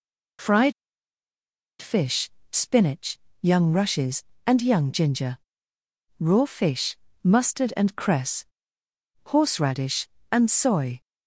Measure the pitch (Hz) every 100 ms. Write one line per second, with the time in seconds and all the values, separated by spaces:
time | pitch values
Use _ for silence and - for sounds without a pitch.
0 | _ _ _ - - 208 277 - _ _
1 | _ _ _ _ _ _ _ _ - 214
2 | 131 - - - - - - 247 170 139
3 | - - - _ 175 180 165 170 202 -
4 | 131 135 - - - 254 247 196 139 151
5 | 156 131 131 127 _ _ _ _ _ _
6 | _ _ 160 202 277 - 185 131 - -
7 | - _ 180 226 247 - 247 - 202 -
8 | - 147 131 - - _ _ _ _ _
9 | _ _ - 294 302 - 143 131 135 -
10 | - _ _ 240 226 - 262 185 127 123
11 | _ _